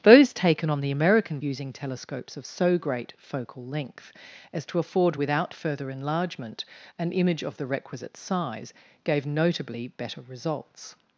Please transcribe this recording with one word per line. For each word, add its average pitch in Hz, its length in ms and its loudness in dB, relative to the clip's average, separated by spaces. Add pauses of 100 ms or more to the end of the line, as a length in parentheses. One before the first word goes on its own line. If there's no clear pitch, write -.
Those 247 300 10
taken 160 380 2
on 143 100 0
the 139 80 -2
American 156 540 2
using 139 280 -6
telescopes 131 640 -10
of 135 120 -14
so 180 320 2
great 123 400 -4
focal 127 440 -10
length 131 480 -8 (420)
as 151 140 -6
to 175 120 -2
afford, 175 380 2
without 143 380 -2
further 143 380 -6
enlargement, 143 720 -6 (340)
an 170 140 -4
image 175 320 0
of - 140 -8
the 139 100 -6
requisite 127 480 -8
size, 123 580 -6 (300)
gave 147 240 0
notably 147 600 -2
better - 320 -12
results. 127 760 -10 (240)